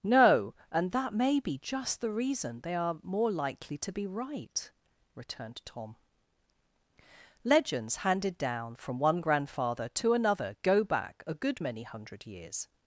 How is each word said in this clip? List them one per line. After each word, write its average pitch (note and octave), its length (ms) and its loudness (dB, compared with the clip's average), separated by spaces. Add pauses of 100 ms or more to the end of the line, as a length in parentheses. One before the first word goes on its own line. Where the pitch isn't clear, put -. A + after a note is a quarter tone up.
"No, F#3+ 520 6 (160)
and F3+ 200 0
that B3+ 220 -2
may C4 260 2
be D#3 180 -4
just - 440 -4
the A3+ 100 -2
reason A#3 500 -4
they F3 140 -6
are E3+ 280 -2
more G#3 280 0
likely C#3+ 480 -4
to - 120 -6
be G3+ 160 -6
right," A3 640 -8 (420)
returned A#2+ 500 -12
Tom. A2 320 -12 (1500)
"Legends F#3 540 2
handed F#3+ 420 0
down A#2 360 -4
from B2+ 220 -8
one D#3 240 4
grandfather C#3 680 0
to A#3 240 2
another G#3 480 2
go G3+ 220 6
back G#2 420 -2
a D#3+ 80 -4
good C4+ 280 -2
many A#2+ 220 -4
hundred G#2+ 460 -12
years. F2 400 -10 (180)